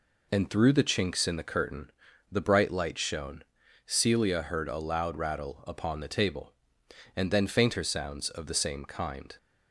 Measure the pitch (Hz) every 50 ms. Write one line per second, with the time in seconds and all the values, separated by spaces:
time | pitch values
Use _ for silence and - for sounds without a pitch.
0 | _ _ _ _ _ _ 101 101 95 - - 104 113 131 143 147 - - - -
1 | 95 90 - - - 92 87 82 78 - - 85 78 - 69 71 - - _ _
2 | - - _ _ _ _ 87 98 80 - 98 101 104 - 85 92 87 80 69 -
3 | - - 85 78 69 69 71 73 - _ _ _ _ _ - _ _ - - -
4 | - 117 117 117 113 95 90 82 80 78 85 80 78 65 62 80 80 78 80 82
5 | 85 85 78 80 80 76 78 73 73 71 - - - - - - - 82 76 76
6 | 73 71 - - 104 92 73 71 - - _ _ _ _ _ _ _ _ - -
7 | - - _ 92 95 92 101 104 101 95 - 117 117 120 - 95 80 - - -
8 | 71 73 76 71 - - - - 80 71 - - - 82 71 71 69 - - -
9 | 90 76 67 67 - - - - _ _ _ _ _ _